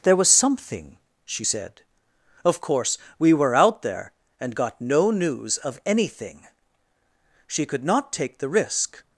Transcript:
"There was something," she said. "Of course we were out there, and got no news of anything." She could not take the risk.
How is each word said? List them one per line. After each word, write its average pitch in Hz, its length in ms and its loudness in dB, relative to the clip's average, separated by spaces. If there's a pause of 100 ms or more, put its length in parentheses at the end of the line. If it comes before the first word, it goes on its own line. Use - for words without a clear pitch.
"There 185 120 6
was 185 140 2
something," 107 680 0 (280)
she - 200 -10
said. 101 380 -6 (640)
"Of 175 160 2
course 131 360 -2 (200)
we 165 160 4
were 143 220 2
out 202 260 4
there, 98 320 -8 (260)
and 127 160 -8
got 120 240 -6
no 147 320 2
news 135 460 -4
of 139 280 -10
anything." 151 640 -4 (1000)
She - 180 -4
could 135 180 -6
not 220 300 0
take - 260 -8
the 135 100 -6
risk. - 540 -4 (140)